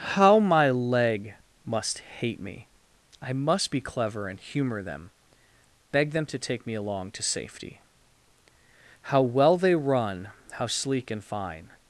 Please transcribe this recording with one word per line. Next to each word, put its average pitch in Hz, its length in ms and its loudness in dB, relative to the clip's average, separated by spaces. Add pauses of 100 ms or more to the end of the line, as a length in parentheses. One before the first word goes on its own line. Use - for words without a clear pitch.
How 196 380 6
my 160 300 6
leg 120 680 0 (300)
must 113 360 -4 (180)
hate 120 220 -4
me! 98 260 -14 (560)
I 131 100 -8
must 147 400 0
be 139 100 -2
clever 110 480 -6
and 98 120 -10
humor 123 420 -4
them, 82 280 -12 (800)
beg 147 200 2
them 160 140 -2
to - 120 -10
take - 280 -6
me 117 80 -6
along 101 380 -6
to - 100 -12
safety. - 580 -8 (1200)
How 135 200 2
well 139 360 4
they 185 160 4
run, 120 540 -2 (240)
how 127 140 -6
sleek 135 440 -4
and 107 140 -8
fine! 92 480 -10 (200)